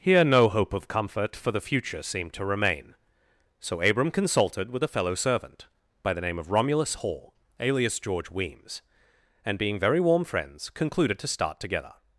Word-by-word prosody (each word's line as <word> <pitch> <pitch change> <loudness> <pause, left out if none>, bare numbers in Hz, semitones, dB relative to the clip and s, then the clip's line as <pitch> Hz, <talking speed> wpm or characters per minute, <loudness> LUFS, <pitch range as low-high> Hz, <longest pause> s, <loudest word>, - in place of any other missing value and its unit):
Here 185 -2 +8
no 130 -6 +7
hope 105 -2 0
of 100 - -5
comfort 105 0 -2
for 120 - -2
the 105 -3 -2
future 120 +7 -2
seemed 90 -4 -5
to 100 - -6
remain. 100 -8 0 0.6
So - - -5
Abram 125 +8 +5
consulted 165 - +1
with 125 - -5
a 155 - +2
fellow 90 -10 -1
servant, 90 - -2 0.3
by - - 0
the 85 - -6
name 85 -1 -3
of 85 +1 -11
Romulus 140 +9 +2
Hall, - - -7 0.2
alias 125 -1 +1
George 90 -7 -5
Weems, 95 0 -7 0.6
and 100 -1 -2
being 105 -1 0
very 160 - +3
warm 170 -1 +4
friends, 75 - -5
concluded - - 0
to - - -8
start - - -2
together. - - -5
105 Hz, 175 wpm, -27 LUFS, 95-130 Hz, 0.6 s, Here